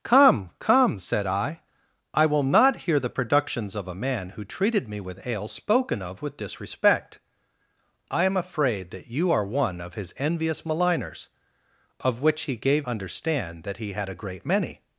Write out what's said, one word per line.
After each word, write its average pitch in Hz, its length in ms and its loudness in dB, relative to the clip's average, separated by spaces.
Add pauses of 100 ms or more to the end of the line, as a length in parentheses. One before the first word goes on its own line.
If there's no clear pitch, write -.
"Come, 220 460 6 (100)
come," 233 400 4
said 104 280 0
I, 104 340 -2 (520)
"I 156 120 4
will 147 180 2
not 214 320 4 (120)
hear 151 120 4
the 123 100 -2
productions 113 680 0
of 95 120 -4
a 90 80 -6
man 104 360 -4
who 107 120 -8
treated 196 460 0
me 104 100 -4
with 92 280 -8
ale 104 200 -2
spoken 220 540 0
of 92 200 -8
with 143 160 -6
disrespect. - 840 -2 (880)
I 156 160 0
am 190 100 0
afraid 120 560 -2
that 95 160 -12
you 151 240 0
are 110 140 2
one 104 340 0
of 87 140 -8
his 98 240 -6
envious 160 460 -2
maligners, 160 640 -2 (720)
of 123 220 0
which 151 220 2
he 135 120 -2
gave 139 320 0
understand 98 800 -4
that 101 140 -6
he 104 140 -6
had 98 160 -4
a 95 60 -6
great 92 320 -8
many." 185 360 -2 (160)